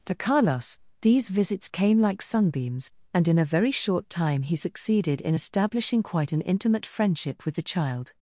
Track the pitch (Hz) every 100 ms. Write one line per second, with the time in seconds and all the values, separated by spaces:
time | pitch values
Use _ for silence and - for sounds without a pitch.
0 | - 180 220 294 202 127 - - - _
1 | 220 254 220 190 196 196 - - 202 220
2 | 214 196 - 226 190 135 123 123 - -
3 | - 180 170 165 151 160 240 269 - 180
4 | - 170 160 139 135 165 175 - - 214
5 | 160 143 - 160 - 196 214 240 220 233
6 | - 170 147 156 - 190 226 220 - -
7 | 208 165 143 - - 151 - 180 139 123
8 | 127 _ _